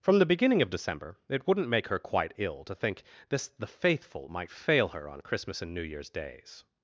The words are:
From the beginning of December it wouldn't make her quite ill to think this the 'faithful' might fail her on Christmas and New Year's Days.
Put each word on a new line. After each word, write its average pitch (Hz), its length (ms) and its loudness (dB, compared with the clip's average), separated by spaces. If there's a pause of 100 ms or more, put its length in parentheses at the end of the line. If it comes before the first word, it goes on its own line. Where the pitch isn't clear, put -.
From 190 160 6
the 190 80 8
beginning 180 380 4
of 92 80 0
December 80 460 -6 (120)
it 135 180 -2
wouldn't 190 220 2
make 117 200 2
her 95 100 0
quite 85 380 0
ill 80 260 -4
to 98 100 -10
think 101 280 -4 (260)
this - 200 -4
the - 180 -10
'faithful' 104 640 -2
might 87 200 -8
fail 123 400 2
her 76 200 -10
on 71 100 -12
Christmas - 400 -6
and 85 140 -8
New 87 80 -4
Year's 76 260 -8
Days. - 560 -12 (200)